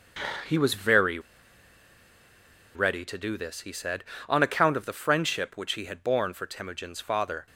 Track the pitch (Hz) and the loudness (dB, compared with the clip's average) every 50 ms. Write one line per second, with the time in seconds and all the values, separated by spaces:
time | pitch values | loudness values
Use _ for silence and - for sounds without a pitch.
0 | _ - _ - - - - - - - 156 165 143 123 - 101 95 113 113 104 | _ -16 _ -8 -8 -6 -6 -8 -2 0 2 4 4 2 2 0 2 6 6 6
1 | 95 90 85 82 - _ _ - - _ - - - - - - - - - - | 6 4 0 -4 -10 _ _ -20 -20 _ -20 -20 -20 -20 -20 -20 -20 -20 -20 -20
2 | - - _ - - - - _ _ _ - _ - - - 87 98 95 90 87 | -20 -20 _ -20 -20 -20 -20 _ _ _ -20 _ -20 -20 -2 2 2 2 2 0
3 | 87 - - 90 92 110 107 90 87 82 - - - 98 90 - - 90 90 92 | -6 -8 -10 -6 -6 -6 -4 -4 -6 -8 -8 -10 -12 -10 -12 -6 -4 -4 -4 -4
4 | - - - - - - 139 147 147 - - - 165 160 143 131 - - 104 - | -8 -12 -14 -14 -4 0 4 4 4 2 6 4 6 6 6 2 -4 -6 -10 -4
5 | - - 147 160 165 - - - 90 - - 101 95 - - 110 98 - 98 85 | 2 2 2 2 2 0 0 -2 -4 -4 -4 -10 -6 -6 -4 -6 -6 -8 -10 -4
6 | _ 120 127 123 107 92 90 - 95 - - - 101 92 87 - 90 87 87 - | _ 2 2 2 2 0 -2 -6 -10 -10 -8 -10 -10 -8 -8 -10 -10 -10 -10 -12
7 | - - 110 107 104 90 85 80 - _ - | -4 0 0 0 0 -2 -4 -8 -10 _ -20